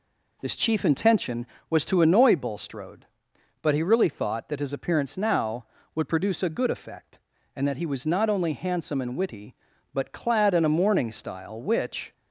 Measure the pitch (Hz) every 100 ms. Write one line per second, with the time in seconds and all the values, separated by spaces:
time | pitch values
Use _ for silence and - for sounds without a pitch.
0 | _ _ _ _ 135 - - 220 175 135
1 | 226 220 - 120 120 - _ 160 - 185
2 | 160 190 262 165 120 107 - 107 95 95
3 | _ _ _ _ _ _ 156 147 165 233
4 | 185 - 110 113 - 139 139 135 - 160
5 | 139 - 220 160 113 117 - _ _ -
6 | 151 160 202 180 175 160 254 - - 95
7 | _ _ _ _ _ - 143 135 160 135
8 | 156 180 214 202 170 151 180 180 - 139
9 | 123 131 190 101 107 _ _ _ _ 135
10 | 139 - - 226 208 175 160 156 196 196
11 | 117 - - 92 92 110 135 220 123 -
12 | - _ _